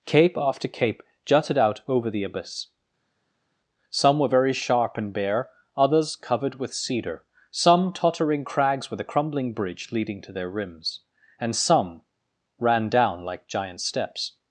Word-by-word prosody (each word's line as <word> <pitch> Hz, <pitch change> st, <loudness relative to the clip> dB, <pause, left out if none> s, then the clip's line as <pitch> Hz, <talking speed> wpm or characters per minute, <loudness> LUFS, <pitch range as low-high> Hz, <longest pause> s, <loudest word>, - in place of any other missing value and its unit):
Cape 165 Hz, +4 st, +5 dB
after 135 Hz, -2 st, -1 dB
cape -, -, -2 dB, 0.2 s
jutted -, -, +3 dB
out 105 Hz, -1 st, +3 dB
over 125 Hz, -4 st, +1 dB
the 105 Hz, -2 st, -3 dB
abyss. 95 Hz, -, -7 dB, 1.2 s
Some 140 Hz, +1 st, +4 dB
were 140 Hz, -, +3 dB
very 130 Hz, +1 st, +4 dB
sharp 120 Hz, -3 st, 0 dB
and 105 Hz, -2 st, -4 dB
bare, 100 Hz, +5 st, -2 dB, 0.3 s
others 155 Hz, +3 st, +3 dB
covered 130 Hz, -1 st, -3 dB
with 125 Hz, -, -6 dB
cedar; -, -, -4 dB, 0.3 s
some 175 Hz, +1 st, +5 dB
tottering 160 Hz, -5 st, 0 dB
crags 135 Hz, 0 st, 0 dB
with -, -, -7 dB
a -, -, -6 dB
crumbling 145 Hz, -5 st, -1 dB
bridge 100 Hz, -1 st, -6 dB
leading 110 Hz, -3 st, -3 dB
to 95 Hz, -, -16 dB
their 90 Hz, -1 st, -5 dB
rims; 90 Hz, -5 st, -6 dB, 0.4 s
and 115 Hz, -1 st, -3 dB
some 90 Hz, -6 st, +3 dB, 0.6 s
ran 115 Hz, -2 st, +2 dB
down 105 Hz, -7 st, +2 dB
like 90 Hz, 0 st, -9 dB
giant 95 Hz, -2 st, -5 dB
steps. -, -, -3 dB
120 Hz, 150 wpm, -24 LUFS, 105-140 Hz, 1.2 s, Cape